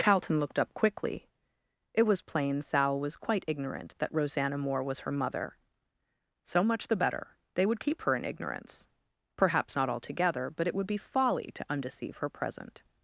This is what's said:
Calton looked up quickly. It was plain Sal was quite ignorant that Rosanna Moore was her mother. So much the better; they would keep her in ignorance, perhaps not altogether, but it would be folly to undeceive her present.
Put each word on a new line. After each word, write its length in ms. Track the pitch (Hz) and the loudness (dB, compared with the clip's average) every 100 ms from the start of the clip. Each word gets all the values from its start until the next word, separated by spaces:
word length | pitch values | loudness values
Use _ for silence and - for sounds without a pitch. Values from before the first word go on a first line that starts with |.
Calton 380 | - 196 - 156 | 6 4 4 0
looked 180 | 147 - | 2 0
up 160 | 120 | 0
quickly. 540 | - 214 - - - _ _ _ _ _ _ _ | 2 0 2 -4 -4 _ _ _ _ _ _ _
It 80 | - | 2
was 200 | 220 196 | 4 2
plain 400 | - 156 139 139 | 0 -2 0 -2
Sal 360 | - 143 139 139 | 0 2 2 2
was 160 | 143 | -2
quite 300 | - - 214 | -4 -2 -2
ignorant 480 | - 143 135 - - - | 0 -4 -4 -6 -10 -6
that 120 | - | -2
Rosanna 460 | 156 147 - 139 143 | 0 0 0 -2 -2
Moore 240 | 139 135 | -2 -2
was 200 | 135 135 | -2 -4
her 100 | - | -4
mother. 460 | 143 131 135 80 _ _ _ _ _ _ _ _ _ | -2 -2 -2 -6 _ _ _ _ _ _ _ _ _
So 200 | - 175 | 0 2
much 240 | 214 226 - | 2 0 0
the 80 | |
better; 420 | 202 127 - - _ _ | 2 2 0 -10 _ _
they 140 | - 190 | 0 2
would 120 | 226 | 2
keep 220 | - 320 | -2 0
her 140 | - | 0
in 100 | 127 | 0
ignorance, 600 | - - 71 52 - - - _ _ _ _ | -2 -6 -6 -6 -10 -14 -14 _ _ _ _
perhaps 420 | - 180 160 - 143 | 2 4 4 0 -2
not 140 | 131 | 0
altogether, 600 | 120 - 147 180 160 131 | -2 -6 0 0 0 -6
but 180 | 156 165 | -2 -2
it 80 | 196 | -2
would 120 | 196 | -2
be 80 | 208 | -4
folly 560 | - 262 254 165 - | -2 0 0 0 -4
to 120 | - - | -10 -4
undeceive 560 | 143 131 - 120 - | -4 -4 -8 -10 -6
her 60 | 147 | -8
present. 520 | - 113 - - - _ _ | -4 -6 -6 -14 -18 _ _